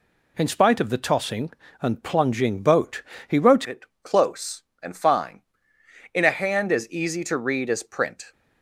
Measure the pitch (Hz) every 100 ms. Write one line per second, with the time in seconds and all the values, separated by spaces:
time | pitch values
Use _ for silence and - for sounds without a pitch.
0 | _ _ _ - 151 - 202 233 123 123
1 | - 143 - 107 156 - - _ 127 113
2 | - 165 139 113 123 98 101 165 - -
3 | - - - 147 202 262 - - - _
4 | - 302 123 - - - _ _ 90 90
5 | 160 127 67 50 _ _ _ _ _ -
6 | - 180 165 - 190 196 202 139 - 165
7 | 165 170 165 147 120 135 123 113 - -
8 | 85 - - _ _ _